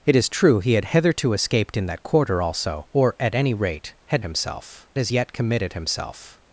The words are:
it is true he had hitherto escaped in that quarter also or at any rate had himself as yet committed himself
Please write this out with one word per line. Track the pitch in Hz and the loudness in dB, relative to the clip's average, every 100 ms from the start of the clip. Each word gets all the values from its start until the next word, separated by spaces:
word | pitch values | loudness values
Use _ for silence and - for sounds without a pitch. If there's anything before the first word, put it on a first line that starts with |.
it | - | 4
is | 131 - | 2 2
true | - 175 107 | 4 4 4
he | 110 | 2
had | 110 | 0
hitherto | - 165 170 - 131 | 2 2 2 0 0
escaped | 104 - 117 104 110 | 0 0 0 0 -2
in | |
that | 92 85 | -4 -6
quarter | - 160 139 90 | 0 0 2 0
also | 85 80 - 78 - | 0 -2 -6 -6 -2
or | 139 127 - | 2 2 0
at | 120 | -2
any | 117 139 | 0 0
rate | 107 98 76 - - | 0 -2 -4 -12 -20
had | - 135 | -4 -4
himself | 92 80 - - - - - 135 | -2 -6 -6 -8 -14 -20 -8 -4
as | 120 | -2
yet | 120 123 | -2 -2
committed | - 113 117 92 | -4 -2 0 -2
himself | 90 82 - 73 - - - _ | -4 -6 -6 -8 -14 -20 -20 _